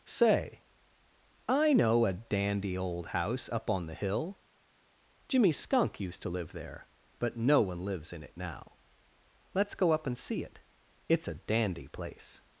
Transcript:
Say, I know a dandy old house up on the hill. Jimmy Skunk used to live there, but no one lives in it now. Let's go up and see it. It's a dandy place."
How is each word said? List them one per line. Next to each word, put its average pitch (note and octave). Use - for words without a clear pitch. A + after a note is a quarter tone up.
Say, -
I D4+
know A#2
a G2
dandy G2+
old F2
house F#2
up A2+
on F#2
the D#2+
hill. A2
Jimmy A#3+
Skunk F#3+
used F#2
to G2+
live F2
there, D2
but A#2+
no B2+
one F2+
lives F2+
in D#2
it -
now. E2
Let's G3+
go F3
up D#3
and B2
see F#3+
it. -
It's E3
a E2
dandy G2
place." -